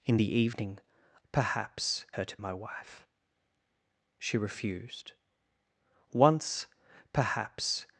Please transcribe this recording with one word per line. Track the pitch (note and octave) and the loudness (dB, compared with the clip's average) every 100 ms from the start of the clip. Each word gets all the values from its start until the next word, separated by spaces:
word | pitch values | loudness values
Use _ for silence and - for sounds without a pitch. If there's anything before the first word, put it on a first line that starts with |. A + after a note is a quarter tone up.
In | - | 6
the | A2+ G#2 | 4 6
evening | A#2 A2+ A#2 G2+ G2+ _ _ _ _ _ | 4 2 0 -8 -8 _ _ _ _ _
perhaps | - A#2 A2+ G#2+ - - - - | 0 0 -2 -4 -6 -4 -4 -6
her | - | -6
to | F#2+ - | -6 -6
my | G2 | -8
wife. | F#2 G#2+ - - - - _ _ _ _ _ _ _ _ _ _ _ | -8 -10 -12 -14 -20 -20 _ _ _ _ _ _ _ _ _ _ _
She | - A#2 | -2 0
refused. | G2+ - G#2+ F2+ A#2+ - - _ _ _ _ _ _ _ _ _ _ | 0 -2 -4 -6 -10 -16 -18 _ _ _ _ _ _ _ _ _ _
Once | A#2+ D3 D#3 - - - _ _ - _ | 6 6 6 -2 -8 -10 _ _ -20 _
perhaps | - A#2+ - G#2+ - - - - | 0 2 0 -4 -6 -4 -6 -8